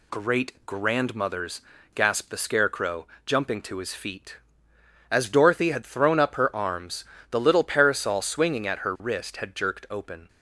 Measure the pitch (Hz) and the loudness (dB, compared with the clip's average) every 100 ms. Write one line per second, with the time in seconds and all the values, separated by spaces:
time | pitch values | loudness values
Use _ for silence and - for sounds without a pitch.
0 | _ 107 104 123 127 _ - 98 107 123 | _ -6 0 0 0 _ -10 0 0 2
1 | 127 110 98 90 85 - - - _ - | -2 -2 -2 -2 -6 -8 -16 -20 _ 2
2 | 107 104 - 104 - 113 101 - 92 85 | 2 2 -6 -8 -2 2 2 0 -4 -4
3 | - - - 135 139 107 - 95 90 - | -10 -16 0 0 0 -6 -6 -8 -8 -8
4 | 104 92 - - _ _ _ _ _ _ | -10 -10 -16 -20 _ _ _ _ _ _
5 | _ 117 120 143 160 165 170 135 - 127 | _ 0 4 6 6 6 -2 -2 -8 2
6 | 147 160 147 - 127 107 98 87 87 - | 2 4 2 2 -2 0 -4 -4 -8 -14
7 | - - - 120 127 170 156 147 143 135 | -14 -20 -4 2 4 4 2 4 4 4
8 | 113 101 - - 165 131 101 92 101 92 | -2 -2 -2 0 0 0 -4 -4 -4 -4
9 | 110 98 - - 98 - 95 - - 104 | -4 -4 -6 -10 -10 -4 -4 -4 -10 -10
10 | - 85 82 _ | -10 -16 -16 _